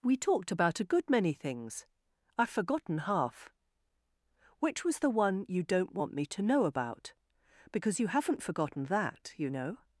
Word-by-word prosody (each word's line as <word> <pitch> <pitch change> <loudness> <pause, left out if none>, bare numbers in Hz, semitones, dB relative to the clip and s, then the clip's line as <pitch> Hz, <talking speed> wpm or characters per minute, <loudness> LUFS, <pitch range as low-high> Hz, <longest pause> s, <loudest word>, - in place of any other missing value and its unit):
"We 260 +1 +4
talked 380 +7 +1
about 170 -3 +3
a - - +1
good 345 -2 +2
many 215 - +4
things. 120 -6 -7 0.5
I've 235 0 +4
forgotten 215 - -1
half." 200 +6 -1 1.1
"Which 315 +2 0
was 330 -3 +1
the 295 - +4
one 200 -4 +2
you 180 -1 0
don't 185 +2 +1
want 150 - -3
me 145 0 -2
to 195 +3 -5
know 255 +6 +5
about? 130 -6 -4 0.6
Because 215 -2 0
you 230 - +3
haven't 290 +6 +1
forgotten 155 -5 -3
that, 200 +6 -2
you 145 -3 -2
know." 135 - -5
195 Hz, 170 wpm, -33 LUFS, 155-255 Hz, 1.1 s, know